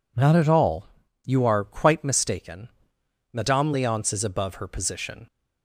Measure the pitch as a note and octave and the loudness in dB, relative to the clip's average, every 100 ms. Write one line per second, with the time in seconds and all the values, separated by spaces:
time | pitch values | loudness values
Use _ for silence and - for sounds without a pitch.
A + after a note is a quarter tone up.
0 | _ A#2+ C#3 E3+ D3+ D#3+ G#2+ D#2+ - _ | _ 2 4 6 4 4 2 -2 -12 _
1 | _ _ - C3 A#2+ G#2 G2+ - D#3+ D#3+ | _ _ -2 0 2 0 -2 2 2 2
2 | C#3+ - - F#2 - F2 A#2+ _ _ _ | -2 -2 -2 -6 -8 -16 -18 _ _ _
3 | _ _ _ A#2+ A2 C3+ D3+ C3+ B2 A2 | _ _ _ -6 0 2 2 0 -2 -2
4 | G#2 G#2 G#2 F#2 F#2+ - F#2+ G#2+ F#2+ F2+ | -4 -4 -4 -4 -6 -8 -10 -6 -8 -8
5 | - - A2+ _ _ _ | -12 -14 -20 _ _ _